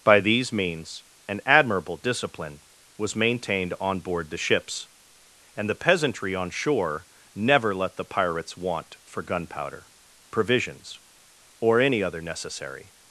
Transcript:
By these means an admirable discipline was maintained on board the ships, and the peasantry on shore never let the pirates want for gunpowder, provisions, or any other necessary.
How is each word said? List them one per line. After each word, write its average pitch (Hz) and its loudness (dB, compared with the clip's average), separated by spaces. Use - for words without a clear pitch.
By 104 8
these 113 2
means 85 -4
an 101 -4
admirable 104 4
discipline 87 -6
was 104 -4
maintained 110 0
on 95 0
board 85 -4
the 85 -8
ships, - 0
and 107 -4
the 104 -2
peasantry 143 0
on 92 -4
shore 85 -2
never 113 4
let 92 -2
the 90 -8
pirates 85 -2
want 85 -6
for - -10
gunpowder, 78 -8
provisions, 110 -2
or 113 4
any 123 2
other 85 -4
necessary. 78 -10